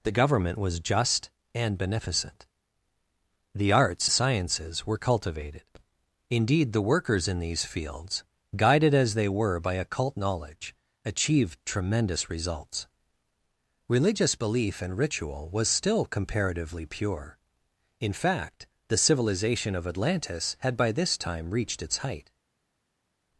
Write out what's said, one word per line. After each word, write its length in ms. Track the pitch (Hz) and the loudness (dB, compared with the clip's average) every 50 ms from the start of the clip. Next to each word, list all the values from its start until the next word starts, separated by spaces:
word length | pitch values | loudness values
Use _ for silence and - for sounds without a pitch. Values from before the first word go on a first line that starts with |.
| _ | _
The 80 | 113 | 0
government 460 | 101 120 131 143 147 107 90 85 - | 4 4 4 6 6 4 4 2 0
was 220 | 113 101 92 85 85 | 0 -2 -2 -2 -2
just 500 | 80 - 101 104 127 - - - - - _ _ _ _ - | -2 0 2 2 2 2 0 -2 -4 -8 _ _ _ _ -4
and 240 | 117 120 110 101 | -2 -2 -2 0
beneficent; 720 | 90 98 90 107 110 - 95 90 - - - - _ - _ _ _ _ _ _ _ _ _ _ _ _ _ _ _ _ _ _ _ _ _ _ | 0 0 0 -2 -2 -2 -2 -2 -2 -4 -4 -12 _ -20 _ _ _ _ _ _ _ _ _ _ _ _ _ _ _ _ _ _ _ _ _ _
the 180 | 98 101 98 | 0 4 6
arts 380 | 101 123 135 95 87 - - - | 6 6 6 4 2 -2 0 0
sciences 760 | - - 120 135 131 101 90 - - - 85 80 82 - - | 2 2 2 2 2 0 0 -2 -4 -6 -6 -8 -10 -8 -4
were 140 | 101 110 - | -4 -4 -2
cultivated 640 | - 127 123 107 - 92 80 76 73 73 73 - _ _ _ - _ _ _ _ _ _ _ _ _ _ | 2 2 2 2 2 -4 -6 -6 -10 -10 -12 -16 _ _ _ -20 _ _ _ _ _ _ _ _ _ _
indeed 440 | 123 117 113 110 143 165 151 117 | 0 0 2 4 4 2 2 2
the 80 | 104 110 | 2 0
workers 480 | 98 107 139 180 - - 113 95 82 101 | 4 4 2 2 4 2 2 2 2 0
in 100 | 92 87 | -2 -2
these 260 | 85 82 85 80 - | -2 -4 -4 -4 -6
fields, 600 | - - - 78 71 - - 85 - - - - _ _ _ _ _ - | -4 -6 -6 -6 -6 -8 -10 -8 -8 -8 -8 -8 _ _ _ _ _ 0
guided 360 | 101 107 117 139 151 156 156 | 4 6 6 6 6 6 6
as 220 | 143 139 131 113 101 | 6 6 4 4 2
they 140 | 110 104 101 | 0 0 2
were 320 | 95 101 113 101 90 85 | 2 2 2 2 0 0
by 140 | 82 92 92 | -2 -2 -2
occult 420 | 92 90 _ - - 131 135 - | -2 -4 _ -2 -2 -2 -2 -2
knowledge, 580 | 101 98 98 95 82 76 76 80 _ - - _ _ _ _ _ _ _ | -2 -2 -2 -2 -2 -6 -12 -14 _ -16 -16 _ _ _ _ _ _ _
achieved 600 | 113 101 - - - 156 143 117 85 - _ _ | -6 -4 -2 0 2 2 2 2 0 -4 _ _
tremendous 640 | - - 104 90 92 107 117 117 95 82 80 - - | -6 -4 -2 0 0 0 0 0 0 -2 -4 -4 -6
results; 600 | 87 82 80 87 82 76 - _ - - - _ _ _ _ _ _ _ _ _ _ _ _ _ _ _ _ _ _ _ _ | -6 -6 -4 -4 -6 -6 -10 _ -12 -12 -12 _ _ _ _ _ _ _ _ _ _ _ _ _ _ _ _ _ _ _ _
religious 480 | - 120 123 147 208 226 - 190 143 | 0 2 4 4 2 2 2 0 0
belief 480 | - - 117 104 113 123 117 98 - - | 0 -2 -2 0 0 0 0 0 -2 -4
and 160 | 90 90 92 | -6 -6 -2
ritual 540 | 101 147 147 - - - 73 69 71 78 82 | -2 -2 -2 -2 -6 -6 -8 -8 -10 -10 -4
was 180 | 92 110 113 - | -2 0 0 2
still 380 | - - - 190 226 208 135 | 0 0 0 0 0 0 0
comparatively 800 | - - 104 98 - - 107 101 92 87 85 85 80 87 82 80 | -2 -2 -4 -4 -2 0 0 0 0 -2 -4 -6 -6 -8 -10 -10
pure 500 | - - - 104 104 92 76 69 76 - _ _ _ _ _ _ _ _ _ _ _ _ _ | -10 -8 -6 -4 -4 -4 -6 -8 -14 -18 _ _ _ _ _ _ _ _ _ _ _ _ _
in 120 | 120 104 | -4 -4
fact 540 | 95 - - 180 190 127 78 - _ _ - _ _ _ _ _ | -2 0 0 0 0 0 -4 -10 _ _ -20 _ _ _ _ _
the 80 | 113 | 0
civilization 800 | 107 - - 156 131 117 107 98 87 101 113 123 - - 113 95 | 2 4 4 4 4 2 0 0 0 0 0 -2 -2 -2 -2 -4
of 120 | 90 85 | -2 -4
Atlantis 720 | 87 82 90 104 151 190 170 - - 87 82 - - - _ | -4 -4 -2 0 0 0 -2 -4 -6 -8 -6 -6 -6 -6 _
had 140 | - 131 127 | -4 -2 0
by 160 | 113 123 113 | 2 0 0
this 240 | 107 143 180 - - | 2 0 -2 -2 -2
time 360 | - - 87 85 82 82 85 | -4 -4 -6 -6 -4 -4 -2
reached 320 | - - - - - - | -2 -2 -2 -2 -6 -8
its 160 | 80 78 - - | -6 -6 -6 -6
height. 320 | - 139 104 71 - _ _ _ _ _ _ _ _ _ _ _ _ _ _ _ _ _ _ _ _ _ _ | -4 -6 -8 -8 -12 _ _ _ _ _ _ _ _ _ _ _ _ _ _ _ _ _ _ _ _ _ _